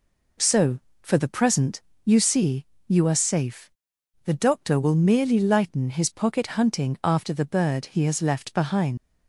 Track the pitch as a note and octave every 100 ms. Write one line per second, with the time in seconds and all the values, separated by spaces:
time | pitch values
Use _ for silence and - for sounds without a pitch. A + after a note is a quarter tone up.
0 | _ _ _ _ - A3+ D3 B2+ _ _
1 | - D3+ C#3+ - A#3+ D3+ C3+ - _ _
2 | - A3 - C4+ F3 C3 - _ - F3+
3 | D#3+ D#3 - F3 B2 - - _ _ _
4 | _ _ - D3+ A#3+ D4+ - C#3+ D3 D#3+
5 | F3 A#3+ C4 A3+ G3 G#3+ G3 C3+ C3 C3+
6 | E3 - A3+ B3+ - - A#3 - C3 C#3
7 | F3 E3 - D3+ D3 F#3+ E3 C3+ - F3
8 | D3+ D#3 D#3 C#3 - - D3+ G3 D#3 B2
9 | _ _